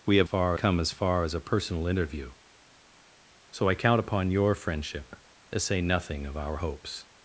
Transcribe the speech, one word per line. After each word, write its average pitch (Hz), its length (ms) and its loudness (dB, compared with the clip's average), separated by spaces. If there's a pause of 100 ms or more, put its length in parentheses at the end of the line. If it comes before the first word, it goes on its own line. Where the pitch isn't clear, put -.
We 101 120 6
have 92 120 4
far 90 320 2
come 90 260 2
as 82 120 0
far 90 320 0
as 82 120 -4
a 82 60 -4
personal 87 460 -2
interview; 76 460 -2 (1160)
so - 180 0
I 95 60 4
count 117 240 4
upon 95 320 0
your 101 240 4
friendship 76 640 -6 (340)
to - 80 -4
say 95 220 0
nothing 87 440 0
of 69 120 -6
our 73 220 -4
hopes." 73 500 -8 (200)